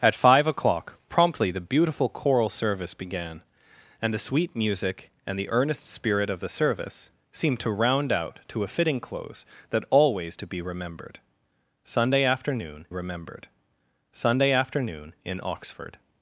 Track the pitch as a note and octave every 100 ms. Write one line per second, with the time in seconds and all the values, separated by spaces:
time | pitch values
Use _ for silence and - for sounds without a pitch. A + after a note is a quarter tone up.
0 | A2+ - B2+ C3+ D3+ - A2+ E2 - -
1 | _ - F3 - F#2+ F2+ F2 C#3 E3 C#3+
2 | C3 - D3 C3 G#2+ - A2 G2 F2 -
3 | F#2 F2+ E2+ D#2+ _ _ _ - - _
4 | A2+ G#2+ - C#3 F3 A#2 A2 G2 F#2+ -
5 | - _ - G2 F2+ A#2+ C#3+ D3+ - -
6 | A2+ G2+ G2+ F2+ F#2 - D3+ A2 - -
7 | - _ _ - D#3+ B2 A#2 G2+ A#2 C3+
8 | C#3+ F#2+ E2 - - A2+ G2 - E3 C3
9 | - F2 E2+ - - - - A2+ - C3+
10 | D3+ G2+ E2+ - F#2 F2+ F2 F2+ F2 E2
11 | - - _ _ _ _ _ _ - B2
12 | A#2+ C#3 C3+ B2+ - B2+ E2 D2 E2 F2+
13 | F2+ F2 E2 - - _ _ _ _ _
14 | _ - A#2 B2+ C#3 C3 C3 D3 A#2+ D#2
15 | D2+ - - F#2 F#2 E2+ - - C#2+ -
16 | _ _